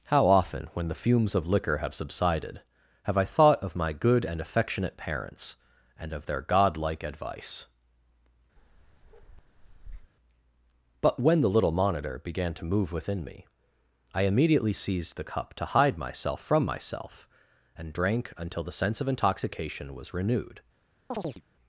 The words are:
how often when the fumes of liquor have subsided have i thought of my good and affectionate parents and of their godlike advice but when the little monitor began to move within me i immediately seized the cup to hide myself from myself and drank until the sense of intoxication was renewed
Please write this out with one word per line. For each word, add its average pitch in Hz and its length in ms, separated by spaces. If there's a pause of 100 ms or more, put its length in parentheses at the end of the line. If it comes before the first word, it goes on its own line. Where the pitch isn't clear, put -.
how 139 200
often 92 480
when 85 140
the 82 80
fumes 117 420
of 82 120
liquor 85 300
have 73 160
subsided - 680 (420)
have 98 140
i 95 60
thought 151 380
of 95 140
my 80 180
good 117 320
and 82 140
affectionate - 580
parents - 580 (420)
and 78 160
of 73 120
their 71 160
godlike 80 640
advice - 640 (3250)
but - 180
when 156 220
the 113 80
little 95 240
monitor 80 460
began 87 360
to - 100
move 90 280
within 90 300
me - 220 (680)
i 95 100
immediately 110 500
seized 90 440
the - 80
cup - 300
to - 100
hide 135 320
myself 67 440
from 151 240
myself - 640 (480)
and 82 160
drank 98 460
until 85 260
the 80 80
sense 104 300
of 131 80
intoxication 80 880
was - 180
renewed 101 500 (1040)